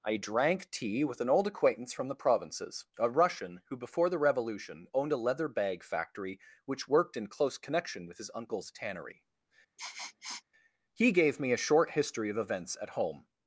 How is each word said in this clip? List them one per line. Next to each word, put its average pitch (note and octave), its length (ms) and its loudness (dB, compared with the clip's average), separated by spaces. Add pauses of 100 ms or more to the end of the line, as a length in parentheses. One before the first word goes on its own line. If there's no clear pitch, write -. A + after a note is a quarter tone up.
I A2 140 0
DRANK B2 540 0
tea A2+ 320 -2
with C3 180 -4
an B2 80 0
old F3 160 4
acquaintance C3 480 2
from C3 140 -4
the C3+ 80 -8
provinces, - 720 0 (100)
a A#2 100 2
Russian A#2+ 640 0
who, C3+ 80 -8
before E3+ 320 0
the F3+ 80 -2
revolution, A2+ 760 0
owned C#3+ 180 0
a C#3 60 2
leather C3+ 320 0
bag G2 340 -2
factory F#2+ 560 -6 (260)
which C3+ 220 -6
worked D#3+ 300 2
in G#2+ 100 -4
close C3+ 300 -2
connection C#3 500 -4
with F2 100 -16
his G#2 160 -12
uncle's A2 380 -8
tannery. F2+ 540 -10 (1700)
He A#3 180 4
gave D#3+ 300 4
me B2+ 100 2
a A#2 60 4
short D3+ 320 4
history A2+ 400 0
of G#2 80 -2
events F#2+ 420 -4
at G#2 100 -8
home. D#2+ 380 -4 (180)